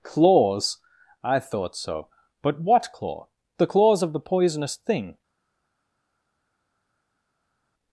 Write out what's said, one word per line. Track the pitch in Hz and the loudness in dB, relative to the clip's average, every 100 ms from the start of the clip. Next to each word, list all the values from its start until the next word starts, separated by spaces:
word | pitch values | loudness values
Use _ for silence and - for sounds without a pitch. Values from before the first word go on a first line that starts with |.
"Claws! | - 147 175 185 101 101 - - _ _ _ _ | -6 4 6 6 4 0 -6 -8 _ _ _ _
I | 120 135 | -2 -2
thought | - 107 87 | -2 -6 -6
so! | - - 78 78 _ _ _ | -8 -8 -8 -10 _ _ _
But | 143 135 | -4 -4
what | 170 240 - | 0 0 0
claw?" | - 87 - - _ _ - | -10 -10 -10 -16 _ _ -4
"The | 170 | 0
claws | 190 220 196 | 4 4 2
of | 170 | -2
the | 151 | -6
poisonous | - 185 180 151 143 - | -4 0 0 -2 -8 -8
thing. | - 180 92 - _ _ _ _ _ _ _ _ _ _ _ _ _ _ _ _ _ _ _ _ _ _ _ _ _ _ _ | -4 -4 -6 -16 _ _ _ _ _ _ _ _ _ _ _ _ _ _ _ _ _ _ _ _ _ _ _ _ _ _ _